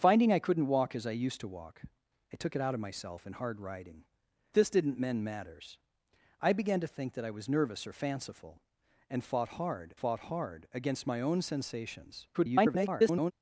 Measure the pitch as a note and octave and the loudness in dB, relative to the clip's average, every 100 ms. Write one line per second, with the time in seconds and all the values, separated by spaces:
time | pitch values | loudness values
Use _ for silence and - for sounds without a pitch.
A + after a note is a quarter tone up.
0 | F3+ A3 A#3 F#3 - E3 C#3 C3+ B2+ B2+ | 8 8 6 4 4 2 4 2 0 -2
1 | A2+ A2+ B2+ - G#2 F2+ E2 - - _ | -6 -2 -4 -4 -10 -10 -14 -16 -18 _
2 | _ _ _ - E3+ C#3 C3 B2+ G#2 - | _ _ _ -6 -4 0 0 0 -4 -8
3 | F#2+ F2 G2+ F#2+ B2 G#2 G2 F#2+ F2+ D#2 | -10 -10 -12 -6 -6 -4 -8 -10 -12 -18
4 | - _ _ _ _ G#3+ G#3 G3 D3+ A#2+ | -20 _ _ _ _ 4 6 4 2 0
5 | B2+ A#2 G#2+ G#2+ F2 D#2 - - _ _ | 0 0 -2 -6 -10 -16 -18 -20 _ _
6 | _ _ _ _ E3+ G3+ G#3 F#3+ D#3+ - | _ _ _ _ 0 2 0 0 -2 -6
7 | C3 - A2+ G#2 G#2 D3 C#3 G2+ A2 - | -6 -4 -6 -6 0 2 2 -2 -10 -6
8 | C#3+ C3+ - - D#2+ D#2+ _ _ _ _ | -4 -4 -8 -14 -18 -20 _ _ _ _
9 | _ B2+ - B2+ A#2 - F3 G#2+ E2 - | _ -6 -2 -2 -2 -4 -4 -4 -8 -4
10 | B2 A2 - E3+ B2 D#2+ - B2+ C3+ C3 | -2 -2 -4 -6 -6 -8 -10 -6 -4 -2
11 | - A#2 C3 F3 - C#3+ - A#2+ A2+ - | -2 -2 0 0 0 -4 -4 -8 -8 -12
12 | - - - - C#3+ B2+ A3 F#3 G3 A#2+ | -16 -20 -8 0 2 6 4 4 0 4
13 | A3+ E3+ E3+ _ | 4 4 0 _